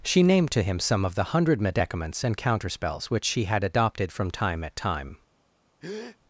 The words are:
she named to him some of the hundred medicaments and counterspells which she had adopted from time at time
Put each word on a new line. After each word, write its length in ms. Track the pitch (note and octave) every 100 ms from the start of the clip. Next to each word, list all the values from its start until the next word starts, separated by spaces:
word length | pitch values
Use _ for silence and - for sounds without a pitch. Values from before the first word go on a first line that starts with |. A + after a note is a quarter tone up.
she 200 | - F#3
named 280 | F3+ F#3+ E3
to 120 | A#2+
him 160 | F#2+ F2+
some 260 | - G#2+
of 100 | F#2+
the 100 | F2
hundred 360 | F#2 E3 E3 B2+
medicaments 600 | G2+ F#2+ F2 F2 D#2+ -
and 120 | B2
counterspells 680 | G#2+ B2+ A2 F2+ - E2+ D#2
which 200 | - A2+
she 200 | - B2+
had 180 | F#2+ G#2
adopted 480 | G2 A#2+ A2+ - F#2
from 200 | - F#2
time 320 | - G#2 E2
at 120 | D#2+
time 420 | - G2+ D2+ C2+ - _ _ _ _ _ _ E3 G#3+ A#3+ -